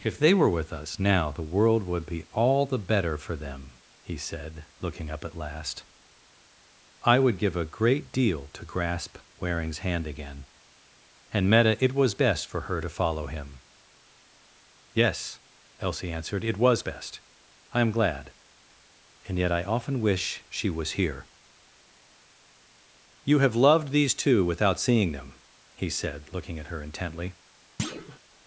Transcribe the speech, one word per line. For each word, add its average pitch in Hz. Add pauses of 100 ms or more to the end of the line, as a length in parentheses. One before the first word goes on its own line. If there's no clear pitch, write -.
"If 98
they 160
were 170
with 82
us 76
now 95
the 73
world 104
would 87
be 85
all 135
the 135
better 87
for -
them," 67 (240)
he 82
said, 78 (140)
looking 80
up 76
at 82
last. 78 (1200)
"I 123
would 127
give 90
a 85
great 127
deal 87
to -
grasp 85 (180)
Waring's 82
hand 87
again. 71 (840)
And 95
Meta 110
it 131
was 135
best 107
for 85
her 87
to 82
follow 80
him." 71 (1300)
"Yes," - (380)
Elsie 90
answered; 87
"it 110
was 120
best. - (500)
I 120
am 113
glad, 85 (920)
and 90
yet 90
I 87
often 120
wish 101
she -
was 80
here." 73 (2000)
"You 143
have 127
loved 143
these 143
two 113
without 87
seeing 110
them?" 69 (320)
he 90
said, 73
looking 85
at 78
her 78
intently. 85 (1120)